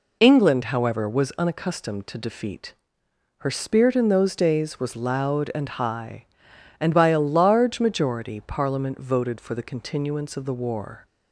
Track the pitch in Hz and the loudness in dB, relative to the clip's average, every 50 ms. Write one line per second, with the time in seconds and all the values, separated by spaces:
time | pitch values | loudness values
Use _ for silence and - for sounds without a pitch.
0 | _ _ _ _ 220 254 285 269 208 165 135 127 120 110 131 123 120 117 113 110 | _ _ _ _ 8 8 8 8 6 6 4 2 0 -2 -2 0 0 0 0 -2
1 | 107 104 110 135 143 131 - - 175 175 165 - - 185 170 - - - 104 101 | -4 -2 0 -2 -2 -2 -2 -2 -2 -2 -2 -4 -8 -8 -8 -6 -8 -8 -8 -8
2 | 98 - - 120 113 117 - - - 104 90 - - - _ _ _ _ _ _ | -8 -10 -12 -8 -8 -8 -8 -8 -8 -8 -8 -10 -14 -20 _ _ _ _ _ _
3 | _ _ _ _ _ _ _ _ - 139 - - - - - 220 233 254 254 254 | _ _ _ _ _ _ _ _ -8 -6 -6 -6 -6 2 4 4 4 4 4 2
4 | 233 214 196 190 196 190 - - 180 160 156 156 156 156 - _ 127 120 - 113 | 2 4 4 4 2 2 0 0 2 2 2 2 -2 -4 -6 _ -8 -8 -6 -6
5 | 117 127 127 135 139 139 143 147 147 - - 151 143 135 - - 123 113 113 117 | -4 -2 -2 -2 -2 -2 -2 -2 -4 -4 -4 -6 -6 -6 -4 -4 -4 -4 -4 -6
6 | 113 110 107 120 _ _ _ _ _ - - - - - _ _ 156 165 156 170 | -10 -12 -16 -16 _ _ _ _ _ -20 -20 -20 -20 -20 _ _ -2 2 4 4
7 | 165 165 160 156 147 143 147 165 175 196 214 233 247 240 - - 233 226 - - | 4 6 4 2 2 2 4 4 4 6 6 4 2 0 0 0 -2 -2 0 0
8 | 156 131 120 117 110 - 110 107 - - - - 139 139 135 135 135 135 131 - | -2 -2 -2 -6 -8 -8 -10 -10 -10 -10 -4 -4 -2 -2 -2 -2 -4 -4 -6 -8
9 | 135 127 131 127 123 123 117 107 - - 120 117 - - 135 120 - - - 147 | -4 0 0 0 0 -2 -6 -8 -8 -8 -6 -6 -6 -8 -10 -10 -8 -6 -4 -4
10 | 143 143 147 147 147 147 - 143 135 135 127 123 123 120 113 107 98 - 120 - | -4 -4 -4 -6 -8 -8 -10 -8 -6 -6 -6 -4 -4 -4 -4 -6 -6 -10 -14 -20
11 | - _ _ _ _ _ | -20 _ _ _ _ _